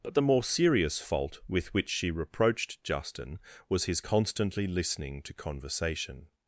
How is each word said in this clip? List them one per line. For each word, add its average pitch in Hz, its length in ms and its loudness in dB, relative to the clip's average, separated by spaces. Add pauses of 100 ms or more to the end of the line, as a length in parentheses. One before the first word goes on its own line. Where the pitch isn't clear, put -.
But - 120 -10
the 143 60 6
more 135 220 6
serious 135 560 4
fault - 480 -2
with 90 260 -2
which - 160 2
she - 200 -2
reproached 85 760 0
Justin 69 560 -6 (300)
was 92 160 2
his 87 160 0
constantly 104 680 0
listening 78 560 -4
to - 100 -14
conversation. 73 960 -6 (180)